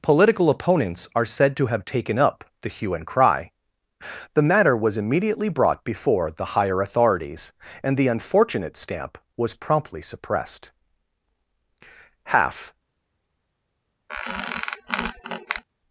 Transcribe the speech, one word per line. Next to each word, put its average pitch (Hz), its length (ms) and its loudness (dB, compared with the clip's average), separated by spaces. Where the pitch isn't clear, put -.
Political 175 480 4
opponents 131 640 0
are 117 140 0
said 139 280 2
to 139 120 0
have 110 180 -2
taken 113 320 -2
up 131 260 2
the 110 80 -8
hue 95 260 -4
and 80 100 -10
cry. 107 460 2
The 151 80 4
matter 165 340 4
was 107 220 0
immediately 180 500 -2
brought 123 360 0
before 95 480 0
the - 260 -6
higher 98 240 2
authorities, 92 720 0
and 135 140 0
the 135 100 2
unfortunate 117 680 0
stamp - 440 -10
was 117 180 -2
promptly 147 480 -4
suppressed. - 720 -8
Half - 500 -2